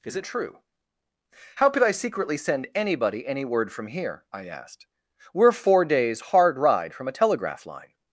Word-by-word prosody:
Is -, -, -11 dB
it 390 Hz, -, -6 dB
true?" -, -, -8 dB, 1.0 s
"How 275 Hz, +1 st, +6 dB
could 275 Hz, -2 st, 0 dB
I 225 Hz, -, +5 dB
secretly 195 Hz, -7 st, -4 dB
send 135 Hz, -2 st, -3 dB
anybody 200 Hz, -4 st, -2 dB
any 135 Hz, 0 st, -5 dB
word 115 Hz, -3 st, -2 dB
from 110 Hz, -, -11 dB
here?" 175 Hz, +9 st, -8 dB
I -, -, -12 dB
asked. -, -, -16 dB, 0.5 s
We're 240 Hz, +1 st, +6 dB
four 190 Hz, -5 st, +3 dB
days' 120 Hz, -7 st, 0 dB
hard 175 Hz, -6 st, +4 dB
ride 150 Hz, +3 st, +1 dB
from 130 Hz, -, -12 dB
a 130 Hz, -, -5 dB
telegraph 225 Hz, 0 st, -1 dB
line." -, -, -17 dB
175 Hz, 175 wpm, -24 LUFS, 135-215 Hz, 1.0 s, How